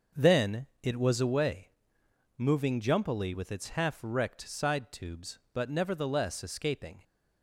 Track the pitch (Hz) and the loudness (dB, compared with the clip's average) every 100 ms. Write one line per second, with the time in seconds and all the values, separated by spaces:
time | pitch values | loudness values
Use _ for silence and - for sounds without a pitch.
0 | _ - 147 175 101 110 139 _ - 120 | _ 4 6 8 4 -2 -8 _ -4 2
1 | 127 120 127 135 151 87 - _ _ _ | 2 4 2 2 0 -2 -14 _ _ _
2 | _ _ _ - 123 151 135 123 107 180 | _ _ _ -2 2 2 2 0 2 2
3 | 202 113 95 92 92 101 - - 165 - | 2 -2 -2 -4 -6 -6 -6 -2 -2 -4
4 | 113 123 110 - - - 147 147 123 - | -4 -2 -2 -4 -14 -4 -2 -2 -6 -10
5 | 87 82 90 - _ 123 123 151 185 170 | -10 -10 -12 -16 _ -6 -2 -2 -2 -2
6 | 139 143 104 - 92 - 151 139 82 92 | -2 0 -2 -6 -10 -6 -4 -4 -8 -16
7 | _ _ _ _ | _ _ _ _